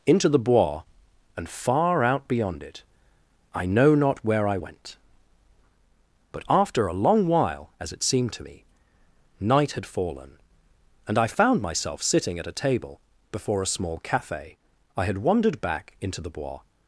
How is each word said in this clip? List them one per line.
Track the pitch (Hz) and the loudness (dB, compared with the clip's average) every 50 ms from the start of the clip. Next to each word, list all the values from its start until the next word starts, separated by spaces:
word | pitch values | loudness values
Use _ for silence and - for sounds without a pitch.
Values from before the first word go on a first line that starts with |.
| _ | _
Into | - 156 196 - 160 | 6 4 6 6 4
the | 143 135 | 4 4
Bois, | 110 127 123 113 90 76 73 78 - _ _ - _ _ _ _ _ _ _ | 4 4 4 4 4 2 -2 -8 -12 _ _ -20 _ _ _ _ _ _ _
and | - 85 | -12 -10
far | - - - - 120 123 147 170 175 180 160 120 | -10 -12 -4 -2 0 0 2 2 0 2 2 2
out | 120 135 135 _ | 2 0 -2 _
beyond | - 127 117 107 95 85 69 71 | -4 -2 -2 -2 -2 -4 -8 -12
it | 71 - - _ _ _ _ _ _ _ _ _ _ _ _ _ _ - | -16 -16 -20 _ _ _ _ _ _ _ _ _ _ _ _ _ _ -8
I | 87 90 | -4 -2
know | 90 95 113 131 151 151 | 2 4 6 6 6 6
not | 147 143 139 - - - | 4 2 0 -2 -2 -2
where | 107 107 110 104 | -2 0 2 2
I | 101 101 | 0 -2
went, | 92 85 85 78 _ _ - - _ _ _ _ _ _ _ _ _ _ _ _ _ _ _ _ _ _ _ _ _ _ _ _ _ _ _ | -2 -6 -10 -16 _ _ -20 -20 _ _ _ _ _ _ _ _ _ _ _ _ _ _ _ _ _ _ _ _ _ _ _ _ _ _ _
but | - - - - | -14 -14 -2 2
after | 151 185 202 - - 131 104 | 2 2 2 2 0 0 0
a | 87 | 0
long | 85 92 107 180 214 226 190 | -2 0 2 4 4 4 4
while | 165 170 165 131 85 73 71 73 - _ _ | 4 2 2 2 0 -2 -6 -12 -20 _ _
as | 85 78 | -12 -12
it | - - | -8 -4
seemed | - - - 127 123 113 | -2 0 0 0 0 -2
to | - - | -6 -10
me, | 73 69 71 - _ _ _ _ _ _ _ _ _ _ _ _ _ _ _ _ | -14 -16 -16 -20 _ _ _ _ _ _ _ _ _ _ _ _ _ _ _ _
night | 95 107 131 147 147 139 | 0 2 4 4 2 0
had | - 120 95 | -4 -10 -10
fallen, | - - 104 90 85 71 65 65 69 - _ _ _ _ _ _ _ _ _ _ _ _ _ _ | -6 -4 -4 -4 -4 -6 -10 -14 -18 -20 _ _ _ _ _ _ _ _ _ _ _ _ _ _
and | - 107 | -2 2
I | 117 113 | 2 2
found | 110 - - 208 254 254 170 | 2 2 2 4 4 4 2
myself | 104 82 78 - - 80 73 - | 0 -4 -4 -4 -6 -6 -6 -4
sitting | - - - 165 - 104 87 85 | -4 0 0 0 0 0 -6 -6
at | 76 | -8
a | 85 | -8
table | - - - 139 131 113 69 69 71 _ _ _ _ _ _ _ | -8 -4 -2 0 0 0 -4 -8 -16 _ _ _ _ _ _ _
before | - 104 - - 104 98 | -10 -8 -4 -2 -2 -2
a | 95 | -2
small | - - - 98 85 80 80 | -4 -4 -4 -4 -6 -6 -8
café. | - - - 123 - - 87 73 73 76 - _ _ _ _ _ _ _ _ | -4 -2 -2 -2 -2 -4 -10 -10 -10 -14 -20 _ _ _ _ _ _ _ _
I | - 92 | -2 -2
had | 101 98 95 | -2 -2 0
wandered | 107 160 208 240 208 - 156 - | 0 2 2 4 2 2 0 0
back | - 87 80 71 - - _ _ | -4 -4 -4 -6 -8 -14 _ _
into | - 92 - - | -8 -8 -8 -8
the | 78 85 | -12 -12
Bois. | 80 76 73 69 67 - _ _ _ _ _ | -10 -10 -10 -10 -12 -14 _ _ _ _ _